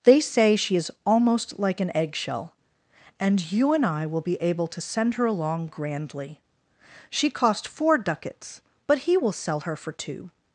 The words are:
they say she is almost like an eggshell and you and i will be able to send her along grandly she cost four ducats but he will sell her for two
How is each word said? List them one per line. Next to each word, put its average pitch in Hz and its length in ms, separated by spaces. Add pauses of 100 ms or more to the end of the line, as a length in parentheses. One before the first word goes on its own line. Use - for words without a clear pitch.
they 262 160
say 220 360
she 202 200
is 170 160 (140)
almost 233 540
like 196 200
an 185 160
eggshell 151 580 (680)
and 196 320
you 262 220
and 302 120
i 156 200
will 160 160
be 170 200
able 170 280
to - 120
send 226 360
her 240 100
along 165 420
grandly 147 720 (680)
she - 200
cost - 380
four 311 300
ducats - 640 (260)
but 277 120
he 349 180
will 254 160
sell 151 300
her 160 140
for - 160
two 156 400 (240)